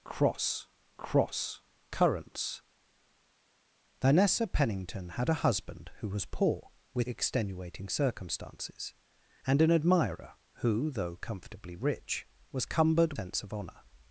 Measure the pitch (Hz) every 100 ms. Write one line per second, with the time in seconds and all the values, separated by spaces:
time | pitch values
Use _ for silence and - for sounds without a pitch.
0 | - - 139 - - - - _ _ -
1 | - 139 - - - - _ _ _ -
2 | 175 92 - - - - _ _ _ _
3 | _ _ _ _ _ _ _ _ _ _
4 | 131 151 202 - 220 - 127 95 92 95
5 | 87 101 131 156 143 107 - - 85 -
6 | 107 101 - - 190 90 - _ _ 123
7 | 117 120 - 127 101 92 90 - 95 -
8 | 139 - 87 - 87 - - - - _
9 | _ _ _ _ - 139 160 165 156 180
10 | 113 - - - _ - 120 107 156 131
11 | 87 85 - 98 - - 87 87 135 -
12 | - - - _ _ 131 - - 160 160
13 | 165 - 90 - 98 107 98 - - -
14 | _